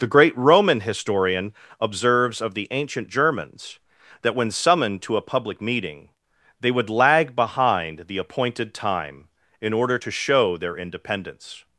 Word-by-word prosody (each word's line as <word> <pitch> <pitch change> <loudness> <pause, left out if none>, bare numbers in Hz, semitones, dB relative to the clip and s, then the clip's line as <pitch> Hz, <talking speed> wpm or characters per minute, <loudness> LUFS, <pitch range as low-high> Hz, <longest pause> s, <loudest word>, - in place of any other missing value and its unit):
The 125 +3 +2
great 150 +3 +8
Roman 145 - +6
historian 100 -2 -2 0.3
observes 120 +3 +1
of 110 0 -5
the 105 -3 -5
ancient 130 -3 -5
Germans, 150 +5 -2 0.4
that - - 0
when 115 -3 -1
summoned 110 - +2
to - - -2
a - - -3
public - - -4
meeting, 105 -10 -5 0.5
they 125 - +1
would 125 -3 0
lag 130 +5 +4
behind 95 -9 0
the 100 -1 -7
appointed 120 -2 -4
time 80 -9 -5 0.3
in 110 0 -4
order 125 +2 +1
to 120 - -5
show 90 - +2
their 85 +1 -7
independence. 90 +1 -9
115 Hz, 150 wpm, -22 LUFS, 95-125 Hz, 0.5 s, great